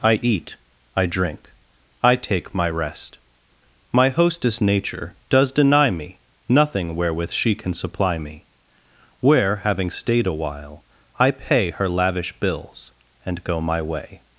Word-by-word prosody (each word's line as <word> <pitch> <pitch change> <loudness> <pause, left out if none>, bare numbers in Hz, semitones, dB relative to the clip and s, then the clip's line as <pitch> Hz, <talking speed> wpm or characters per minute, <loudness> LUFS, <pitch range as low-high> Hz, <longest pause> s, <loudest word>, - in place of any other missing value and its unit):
I 110 0 +6
eat; 105 -10 -1 0.4
I 95 - +3
drink; 90 -2 -3 0.5
I 125 +1 +6
take 100 -8 -4
my 85 -2 +1
rest. 80 -2 -6 0.7
My 130 +1 +6
hostess, 135 -7 +1
nature, 100 -1 -1
does 130 0 +4
deny 145 -1 +5
me 80 -4 -8 0.3
Nothing, 120 - +2
wherewith 85 -1 -2
she 115 -3 +2
can 90 -2 -5
supply 90 0 -2
me; 75 -1 -12 0.7
Where, 100 +2 +4
having 100 -3 -1
stayed 120 +3 0
a 95 - 0
while, 75 -2 -8 0.3
I 130 +2 +5
pay 130 - +1
Her 100 - -2
lavish 90 0 -1
bills, - - -5 0.3
and 90 -1 -6
go 85 -2 -2
my 80 0 -1
way. 80 0 -8
95 Hz, 140 wpm, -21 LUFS, 85-120 Hz, 0.7 s, I